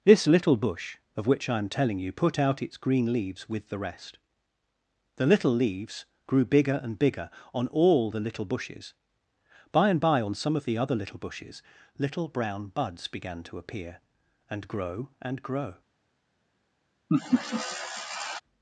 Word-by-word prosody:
This 210 0 +10
little 160 -2 +6
bush - - -4 0.2
of 110 - -5
which 135 -1 +3
I 120 - +1
am 105 -1 -3
telling 110 -3 0
you 95 0 -6
put 170 -3 +1
out 135 -1 +2
its - - -7
green 130 -3 +1
leaves 95 -4 -4
with 110 -2 -6
the 105 - -6
rest. 100 -4 -9 1.0
The 130 - +1
little 175 -5 +6
leaves 115 -4 -2 0.2
grew 130 -1 +4
bigger 140 -1 +4
and 115 -3 -7
bigger 140 -4 +1 0.2
on 125 0 -1
all 155 - +5
the 110 +1 -5
little 110 0 -5
bushes. 95 - -7 0.8
By 210 - +6
and 170 -5 +3
by 155 -6 +4
on 100 -1 -4
some 150 +8 0
of 145 -3 -4
the 115 -2 -1
other 130 +3 0
little 100 -3 -7
bushes, - - -11 0.4
little 145 +4 -3
brown 105 -7 -4
buds 90 -2 -4
began 85 -2 -9
to 85 - -13
appear 85 -1 -11 0.5
and 105 -1 -8
grow 110 +7 -6
and 130 0 -6
grow. 135 0 -5
125 Hz, 160 wpm, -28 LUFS, 105-140 Hz, 1.0 s, This